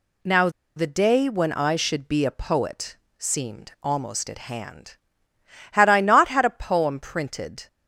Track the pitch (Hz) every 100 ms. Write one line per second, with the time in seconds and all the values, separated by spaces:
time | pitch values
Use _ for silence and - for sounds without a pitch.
0 | _ _ 185 185 180 - _ 151 160 143
1 | 208 247 269 202 160 - 147 160 - 151
2 | 135 147 135 - - 156 107 - - -
3 | _ _ - 151 123 104 - _ 143 143
4 | 113 107 - 107 - 117 90 76 - -
5 | _ _ _ _ _ - - - 208 202
6 | 196 240 339 262 247 _ - 180 151 139
7 | - 175 143 - 82 101 - _